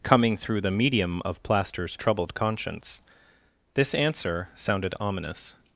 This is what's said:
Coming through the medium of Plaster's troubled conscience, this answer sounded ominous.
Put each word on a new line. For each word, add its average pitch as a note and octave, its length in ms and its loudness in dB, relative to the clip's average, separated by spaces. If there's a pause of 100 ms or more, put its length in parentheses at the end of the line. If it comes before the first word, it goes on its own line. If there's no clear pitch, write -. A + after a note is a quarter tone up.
Coming A#2 320 6
through G#2 260 -4
the F#2+ 100 0
medium G2 520 2
of F2+ 200 -6
Plaster's F#2+ 520 0
troubled G2 380 0
conscience, - 680 -4 (760)
this C#3 180 2
answer F#2+ 600 -2
sounded F#2+ 440 0
ominous. F#2 560 -6 (200)